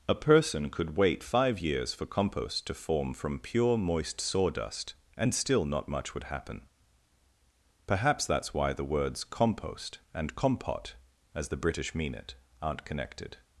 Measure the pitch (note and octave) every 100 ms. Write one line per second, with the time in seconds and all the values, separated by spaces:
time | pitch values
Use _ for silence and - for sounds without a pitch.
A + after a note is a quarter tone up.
0 | - G2+ D3 D#3 D3+ D2+ C#2+ - D#2+ D#2
1 | F#2+ D2 - A#2+ C3 G2+ E2 C2+ B1 -
2 | - - G2+ - A#1+ - - - - D#2
3 | C2+ B1+ D2+ C#2+ - A#2 A#2+ A#2 F2 E2
4 | D#2+ - - F#2+ F2+ A#1+ G#1+ - - -
5 | _ - B2 - - B2+ D2 C#2+ - C#2+
6 | - - - C#2 - G#1+ - _ _ _
7 | _ _ _ _ _ _ _ _ - G2
8 | C3+ C#3+ - D2 - D#2 C#2+ C2+ C#2 D2
9 | C#2 B1+ - - A#2 G2+ - - - -
10 | _ E2 D#2 - C3+ B2 - - - -
11 | - _ _ - D2 C#2+ E2 D#2 C2+ D#2+
12 | D2+ A1+ - - _ - D#2 C#2+ - D2
13 | B1+ - - - _ _